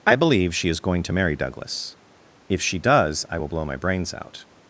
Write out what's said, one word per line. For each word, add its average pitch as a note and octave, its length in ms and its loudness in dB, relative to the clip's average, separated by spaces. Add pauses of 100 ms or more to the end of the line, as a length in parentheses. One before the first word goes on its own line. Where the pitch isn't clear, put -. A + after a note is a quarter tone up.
I A2 100 6
believe A2 400 4
she - 140 0
is E2 100 0
going F2+ 240 0
to F#2 100 -4
marry F2+ 240 2
Douglas. - 600 -8 (520)
If F2+ 140 0
she - 160 -4
does E2+ 520 2
I E2+ 80 -4
will D#2 120 -4
blow D#2+ 180 -4
my C#2+ 120 -6
brains F2+ 380 -2
out." - 320 -16 (240)